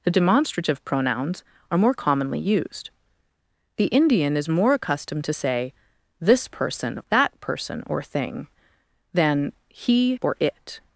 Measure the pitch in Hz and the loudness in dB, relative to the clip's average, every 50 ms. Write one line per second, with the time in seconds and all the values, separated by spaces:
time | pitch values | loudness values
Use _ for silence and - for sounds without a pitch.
0 | _ 180 175 190 180 175 208 269 311 - - - 175 - 143 - _ - 143 135 | _ 2 2 4 4 4 4 4 2 0 -4 -4 -2 -2 -4 -4 _ -4 -2 0
1 | 131 131 113 117 135 160 185 - _ _ _ _ _ _ 170 175 202 233 269 - | 0 0 -2 -2 -2 -4 -6 -8 _ _ _ _ _ _ 0 2 2 2 2 0
2 | - 151 143 139 135 135 143 143 156 185 214 175 - - - - - - _ _ | 0 0 2 2 0 -2 -4 -4 0 0 0 0 0 -4 -10 -16 -18 -18 _ _
3 | _ _ _ _ _ _ _ _ _ _ _ _ _ _ _ - 208 - - 269 | _ _ _ _ _ _ _ _ _ _ _ _ _ _ _ -2 0 2 4 4
4 | 320 320 254 180 147 143 147 147 147 160 160 170 196 247 285 254 - - 147 147 | 4 4 4 4 2 2 0 0 0 0 2 2 4 2 2 0 0 -2 -4 -4
5 | - - 151 151 147 - 156 - - 135 127 123 127 131 _ _ _ _ _ _ | -4 -6 -6 -6 -4 -4 -4 -2 -2 -2 -2 -2 -4 -6 _ _ _ _ _ _
6 | _ _ _ _ 165 180 254 254 - - - - 139 - - - - 117 113 107 | _ _ _ _ 4 4 4 4 2 -10 -6 -4 -4 -4 -4 -6 -6 -6 -6 -8
7 | - _ 208 240 285 - _ _ - - 139 147 - - - - - - 147 151 | -4 _ 2 2 2 0 _ _ -6 -6 -6 -6 -6 -8 -8 -10 -6 -4 -6 -6
8 | - - - 147 127 73 - - 156 - _ _ _ _ _ _ _ _ _ _ | -6 -4 -4 -4 -4 -4 -6 -10 -12 -14 _ _ _ _ _ _ _ _ _ _
9 | _ _ - 175 160 151 147 143 143 - _ _ _ _ _ - - - 240 240 | _ _ 0 2 2 2 2 0 -2 -4 _ _ _ _ _ -6 0 2 2 2
10 | 247 247 254 247 - 143 - _ - - - _ _ - - - _ _ _ | 2 0 -2 -2 -2 -4 -2 _ -2 -2 -2 _ _ -18 -18 -18 _ _ _